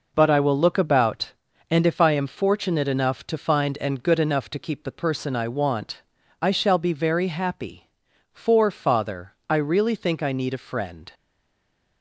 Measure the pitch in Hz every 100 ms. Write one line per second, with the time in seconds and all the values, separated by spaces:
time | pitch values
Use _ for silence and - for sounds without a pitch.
0 | _ - 156 147 143 139 175 - 156 139
1 | 117 - - _ _ _ _ 165 170 -
2 | 160 147 139 - 196 202 - 160 139 135
3 | 131 131 - 156 - 147 143 139 139 135
4 | 170 160 156 143 - 143 - 143 - -
5 | 170 151 147 127 117 135 143 113 92 -
6 | _ _ _ _ 175 196 208 180 175 147
7 | 160 165 185 156 185 - 98 90 _ _
8 | _ _ _ - - 226 214 - 151 117
9 | 107 92 92 _ - 156 147 185 220 214
10 | 180 165 143 131 127 131 - 123 92 85
11 | 82 _ _ _ _ _ _ _ _ _